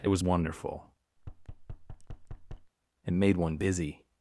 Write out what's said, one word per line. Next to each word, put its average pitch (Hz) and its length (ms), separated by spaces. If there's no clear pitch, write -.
It 101 60
was 95 160
wonderful. 87 720
It - 80
made 95 240
one 82 200
busy. 87 480